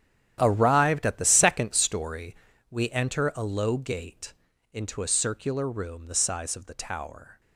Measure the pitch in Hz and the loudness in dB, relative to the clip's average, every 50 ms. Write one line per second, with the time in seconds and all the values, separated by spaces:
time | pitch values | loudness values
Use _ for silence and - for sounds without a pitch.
0 | _ _ _ _ _ _ _ - 127 113 101 104 113 127 139 143 143 151 160 143 | _ _ _ _ _ _ _ 2 4 4 6 6 6 6 6 6 4 4 2 0
1 | - 110 - - - - - - - 175 - - 120 - - - - - - 90 | -2 -4 -2 0 2 6 6 8 6 6 4 0 -6 -2 0 0 0 0 -2 -4
2 | 78 80 80 82 85 85 - - _ _ _ _ _ _ 120 117 117 117 - 127 | -6 -6 -8 -10 -10 -14 -16 -18 _ _ _ _ _ _ -4 -2 -2 -2 0 -2
3 | 127 127 - 151 143 147 - 127 113 104 98 101 104 110 120 135 131 - - 87 | -2 -2 0 0 -2 -2 -2 -2 -4 -2 -2 0 0 0 0 -2 -2 -6 -6 -6
4 | 85 90 _ _ - - _ _ _ _ _ _ _ _ - 110 107 98 - - | -8 -12 _ _ -18 -18 _ _ _ _ _ _ _ _ -8 -8 -8 -6 -6 -6
5 | 92 82 - - - 113 107 _ - 143 131 139 139 135 120 107 90 85 85 85 | -4 -2 0 0 0 -2 -4 _ -6 -4 -4 -2 -4 -4 -4 -6 -6 -8 -8 -14
6 | 82 82 - - - - 92 85 85 82 - 92 90 - 80 - - - 92 80 | -14 -4 -2 -2 0 0 -2 -6 -6 -8 -8 -10 -10 -16 -14 -14 -8 -8 -8 -8
7 | 71 73 73 71 - - - _ _ _ _ | -8 -10 -14 -18 -20 -20 -20 _ _ _ _